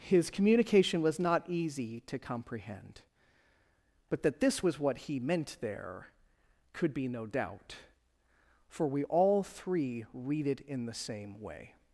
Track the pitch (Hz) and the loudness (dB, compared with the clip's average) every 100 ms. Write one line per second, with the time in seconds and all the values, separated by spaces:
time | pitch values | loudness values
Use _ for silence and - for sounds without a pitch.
0 | - 185 160 - 202 233 226 208 180 175 | 6 4 4 4 6 6 8 6 6 2
1 | 160 156 175 165 - 175 165 139 113 113 | 2 2 2 2 2 -2 -2 -2 -6 -8
2 | - 131 - 120 - 117 98 98 98 - | -8 -8 -6 -6 -6 -10 -8 -12 -14 -20
3 | _ _ _ _ _ _ _ _ _ _ | _ _ _ _ _ _ _ _ _ _
4 | _ 156 156 131 262 - 180 143 143 120 | _ 0 0 2 2 2 0 0 -2 -2
5 | - 139 127 175 147 - 113 98 92 92 | -4 -4 0 -2 -2 -6 -6 -6 -10 -12
6 | - _ _ _ _ _ _ - 170 139 | -16 _ _ _ _ _ _ -4 -2 -2
7 | 131 120 110 131 92 98 - - - _ | -4 -4 -4 -4 -4 -8 -16 -20 -20 _
8 | _ _ _ _ _ _ _ - 151 143 | _ _ _ _ _ _ _ -4 -2 0
9 | 143 165 196 202 190 - - 180 131 120 | 0 4 4 4 0 -10 -4 -2 -2 -4
10 | 110 123 127 151 139 135 - 135 117 107 | -10 -10 -4 -2 0 -2 -4 -6 -6 -8
11 | - 107 101 98 101 76 - _ _ | -10 -10 -10 -12 -14 -14 -18 _ _